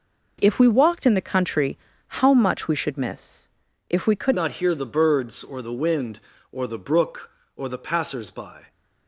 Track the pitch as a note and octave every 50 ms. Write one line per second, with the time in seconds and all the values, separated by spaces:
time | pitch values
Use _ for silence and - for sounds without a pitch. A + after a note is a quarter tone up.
0 | _ _ _ _ _ _ _ - - G#3 - - B3 B3 G#3 A#3+ C#4+ E4+ F4 -
1 | - B3+ G#3+ F#3+ - - - F#3+ F3+ - - D#3 C#3+ C#3 D3+ _ _ _ _ _
2 | _ _ - - B3+ C4+ C#4 B3 A3 F#3+ - - - - D#3 - - D#3 C#3 C#3+
3 | B2+ G#2 F#2+ - - - - - _ _ _ _ _ _ _ _ _ _ - F#3
4 | - A3 G#3+ - - C4+ C4 F#3 E3+ D3 B2 - F3 F3+ E3+ C#3+ C#3 A#2 G#2 D#3
5 | D#3+ D#3+ D3+ C#3 B2 A#2 - - - C#3 C#3 C3 A#2 A#2 A#2+ A#2+ D3+ E3+ E3 D3
6 | B2+ A2+ G#2+ - _ _ _ _ _ _ - C3 B2+ A#2+ A2+ G#2 F#2 B2 D3+ E3+
7 | D#3+ E3 - - - _ _ _ _ _ _ - C#3 B2+ B2 B2 - - E3+ E3+
8 | D#3 - - B2+ G#2+ - _ A#2+ G#2 F#2 E2 D2 - _ _ _ _ _ _ _
9 | _